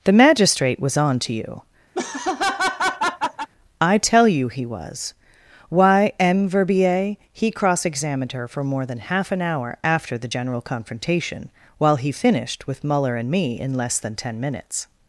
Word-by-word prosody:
The 195 - +5
magistrate 200 - +7
was 140 0 -1
on 145 -4 +2
to 120 - -3
you: 110 0 -8 2.2
I 190 +6 +5
tell 230 +2 +6
you 140 -10 +1
he 125 +1 -7
was! 115 -2 -8 0.6
Why, 195 +4 +5
M. 185 +2 +3
Verbier, 190 +1 +2 0.2
he 225 0 -1
cross 185 -4 +1
examined 140 -6 -3
her 125 -2 -7
for 140 +4 -7
more 135 -1 -3
than 125 -2 -9
half 185 - -3
an 190 - -2
hour 155 -9 -3
after 160 -6 0
the 120 +1 -9
general 125 0 -4
confrontation, 130 +5 -5 0.3
while 150 0 +4
he 140 +2 -3
finished 245 - 0
with 135 +1 -8
Muller 140 -4 0
and 115 +2 -5
me 170 - -1
in 130 0 -4
less 120 0 0
than 110 -2 -8
ten 115 0 -7
minutes." 135 0 -6
145 Hz, 160 wpm, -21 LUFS, 125-190 Hz, 2.2 s, magistrate